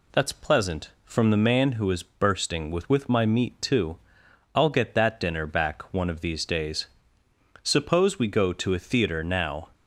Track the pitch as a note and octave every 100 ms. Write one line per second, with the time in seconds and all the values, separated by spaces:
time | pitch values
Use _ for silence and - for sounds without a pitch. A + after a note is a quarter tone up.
0 | _ - C#3 - - C#3+ F#2 D#2 - _
1 | _ - A2 G#2 G#2+ B2 C3+ A2+ G2 F2+
2 | - _ G2+ F#2+ - E2 D2+ E2+ - C#3
3 | C#3 B2 A2 A#2 A#2+ - - C3 D#2+ D#2+
4 | _ _ _ _ _ - D3+ C#3 A2+ A2+
5 | A2+ - F2+ D#2+ D#2 E2 D#2 - - F#2+
6 | F2 E2 E2+ D#2+ - E2 D#2 D#2 - _
7 | _ _ _ _ _ - - D3 C#3 E3+
8 | G3 - A2+ G#2+ F#2+ F2 G2 F#2 - B2+
9 | G2 D#2+ E2 F#2 E2 D2 - _